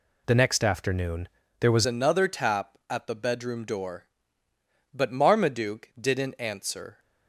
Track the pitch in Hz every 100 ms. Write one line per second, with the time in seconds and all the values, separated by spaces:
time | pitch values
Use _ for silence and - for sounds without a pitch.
0 | _ _ - 117 131 - 110 92 - 92
1 | 87 85 87 _ _ _ 120 117 123 120
2 | 139 170 190 - 123 101 95 _ _ 120
3 | - 110 123 120 120 117 110 104 92 87
4 | _ _ _ _ _ _ _ _ _ 131
5 | 131 127 147 220 165 117 104 110 - -
6 | 127 131 135 - 117 101 - 95 90 104
7 | _ _